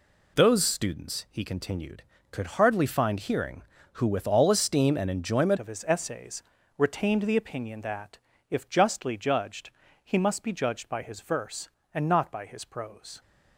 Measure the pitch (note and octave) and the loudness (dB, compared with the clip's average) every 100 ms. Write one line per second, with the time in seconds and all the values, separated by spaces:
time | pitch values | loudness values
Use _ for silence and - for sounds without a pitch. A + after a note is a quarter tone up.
0 | _ _ _ - G#3 A#3 - - G2+ D#2+ | _ _ _ 6 6 6 2 0 -2 -4
1 | F2+ - - - G2 F#2 - F#2 D#2 - | -8 -10 -8 -10 -6 -6 -4 -6 -6 -14
2 | _ _ _ - F#2 - A3 G#3+ C#3 - | _ _ _ -8 -6 4 4 4 0 2
3 | A2+ G2+ - G3 C#2+ B1 - _ - - | 0 0 -2 -2 -2 -10 -20 _ -20 -4
4 | A#2 G2 - G#2 D#3+ G#3 - D3 C3+ C#3+ | 0 0 2 4 6 4 2 2 2 2
5 | F#2+ F#2 F2+ A2+ F3 G3+ G#2+ A2 - E3+ | 0 -2 0 2 2 2 -2 -8 -2 -2
6 | - A#2+ - - _ _ _ - C#3+ - | -2 -12 -14 -16 _ _ _ 0 0 2
7 | G#3 G#3+ G#3 A3 G#3+ - A2+ G#2+ G#2+ G#2 | 0 0 0 -2 -2 -10 -8 -8 -8 -8
8 | G#2 - _ _ _ C#3 - F3 G#3+ - | -12 -20 _ _ _ -6 0 4 4 2
9 | C3+ A2 C#3 C3+ G#2 - - _ _ _ | -6 -2 0 0 0 -12 -18 _ _ _
10 | _ G3 G3 - B2+ - B2 A2+ - A#2 | _ 2 2 -2 -8 -2 -2 -2 -8 -8
11 | - G#2 - D#3 G#2+ - - _ _ D#3+ | -8 -14 -4 -4 -2 -12 -14 _ _ -4
12 | D3+ F3 - G#2+ G2+ - - B2 G#2+ - | 2 2 0 -8 -12 -14 -12 -10 -12 -14
13 | - - _ _ _ | -20 -20 _ _ _